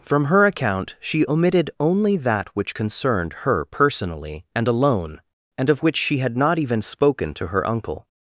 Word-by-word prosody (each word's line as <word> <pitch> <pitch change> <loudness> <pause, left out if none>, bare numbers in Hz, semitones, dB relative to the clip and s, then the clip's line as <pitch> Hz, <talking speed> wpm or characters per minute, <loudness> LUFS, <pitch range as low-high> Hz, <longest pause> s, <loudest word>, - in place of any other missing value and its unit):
From 145 0 +1
her 195 +7 +6
account 95 - -2
she 155 -2 0
omitted 170 +2 +2
only 195 +7 +2
that 120 - -1
which 100 -1 -4
concerned 105 - -2
her - - 0
personally 80 - -2
and 115 0 0
alone 115 - 0 0.4
and 130 +2 -2
of 150 -3 +3
which 160 -3 +2
she 145 - +1
had 125 -2 -2
not 150 +5 +3
even 125 -8 -1
spoken 130 - 0
to - - -7
her - - -1
uncle. 110 0 -5
130 Hz, 175 wpm, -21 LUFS, 105-150 Hz, 0.4 s, her